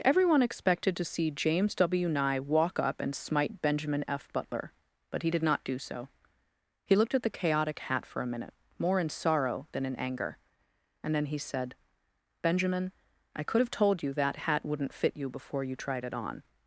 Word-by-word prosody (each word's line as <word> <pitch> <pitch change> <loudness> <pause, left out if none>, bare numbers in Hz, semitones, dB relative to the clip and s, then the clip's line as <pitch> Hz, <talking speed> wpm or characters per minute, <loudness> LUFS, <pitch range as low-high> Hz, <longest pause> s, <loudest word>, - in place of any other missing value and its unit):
Everyone 315 +1 +7
expected 190 -6 +2
to 175 - -1
see 165 0 0
James 160 +7 +2
W. 180 -1 +3
Nye 140 -3 +2
walk 155 +6 +2
up 135 - 0
and 140 - -2
smite 155 +10 -1
Benjamin 150 -1 +1
F. 140 0 -4
Butler, - - -4 0.4
but - - -3
he 165 - +2
did 165 -1 0
not 155 -1 +3
do 130 -1 -2
so. 125 -1 -8 0.7
He 195 - +6
looked 220 +5 +4
at 265 - +4
the 225 - +1
chaotic 155 -6 +1
hat 130 - -2
for - - -4
a - - -4
minute, 120 -1 -6 0.2
more 185 +2 +3
in 165 -3 0
sorrow 150 -4 0
than 135 - -1
in 130 -1 -3
anger, 130 0 -3 0.7
and 155 - -1
then 150 -1 +1
he 150 +1 -3
said: 130 -3 -4 0.7
"Benjamin, 185 +2 +1 0.4
I 150 - -3
could 225 +9 +3
have 250 -1 +2
told 200 -5 +3
you 140 -1 -2
that 140 +2 0
hat 150 -1 +2
wouldn't 150 -2 -3
fit - - 0
you 140 -2 -4
before 135 +2 -5
you 130 0 -4
tried 130 -1 -4
it 125 - -5
on." - - -6
155 Hz, 200 wpm, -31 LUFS, 140-180 Hz, 0.7 s, Everyone